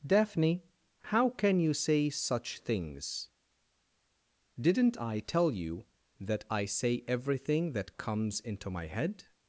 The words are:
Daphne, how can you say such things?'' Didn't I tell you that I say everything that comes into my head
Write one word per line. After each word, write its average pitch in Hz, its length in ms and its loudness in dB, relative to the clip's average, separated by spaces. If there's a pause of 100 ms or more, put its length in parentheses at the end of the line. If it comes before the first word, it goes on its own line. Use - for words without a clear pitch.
Daphne, 175 580 2 (360)
how 247 300 2
can 202 300 2
you 160 140 4
say 147 360 2
such - 500 -4
things?'' 80 680 -4 (1300)
Didn't 233 400 4
I 110 200 -2
tell 170 300 2
you 90 360 -4 (340)
that 104 300 -2
I 104 160 0
say 120 420 -2
everything 139 640 -2
that 104 240 -6
comes 107 440 -2
into 101 300 -6
my 87 160 -4
head 139 380 -4 (240)